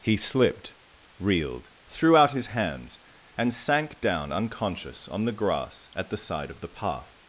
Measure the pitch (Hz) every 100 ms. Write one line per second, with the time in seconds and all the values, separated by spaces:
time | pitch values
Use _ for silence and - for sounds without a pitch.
0 | - 104 - 131 117 - - - - -
1 | - - 95 90 71 62 - - - -
2 | 165 160 143 139 110 110 92 65 60 -
3 | - - - - 120 117 - 147 151 -
4 | 110 82 73 80 113 - 107 - 69 -
5 | - 98 113 101 101 76 62 - - -
6 | 92 107 - 80 67 - - - 101 67
7 | - -